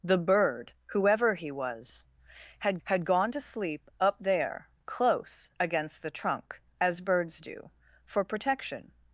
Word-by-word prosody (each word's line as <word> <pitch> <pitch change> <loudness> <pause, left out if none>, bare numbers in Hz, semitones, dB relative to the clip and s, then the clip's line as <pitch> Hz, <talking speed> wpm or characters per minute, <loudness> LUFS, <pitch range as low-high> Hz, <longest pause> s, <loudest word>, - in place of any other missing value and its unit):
The 185 +1 +4
bird, 175 -9 +3
whoever 210 +2 +4
he 160 -4 -8
was, 125 - -7 0.5
had 195 -3 0
had 185 -4 0
gone 185 +5 +3
to 290 - -4
sleep 180 - -3
up 200 +1 +4
there, 195 -2 -1 0.2
close - - +1
against 155 -3 -1
the 155 - -5
trunk, 140 - -5 0.2
as 180 0 +2
birds 175 -4 +1
do, - - -11 0.4
for 200 -2 0
protection. 240 +7 -3
180 Hz, 140 wpm, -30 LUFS, 155-200 Hz, 0.5 s, The